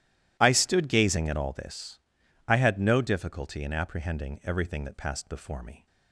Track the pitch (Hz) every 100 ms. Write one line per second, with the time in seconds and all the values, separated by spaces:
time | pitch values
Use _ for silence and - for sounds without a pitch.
0 | _ _ _ _ 120 127 - 185 151 113
1 | 104 85 78 76 69 - - - - -
2 | _ _ _ _ - 117 127 98 101 123
3 | 113 98 85 - 67 78 71 78 80 85
4 | 90 76 69 73 - 87 85 78 69 -
5 | 76 - - 67 - 67 60 65 _ _
6 | _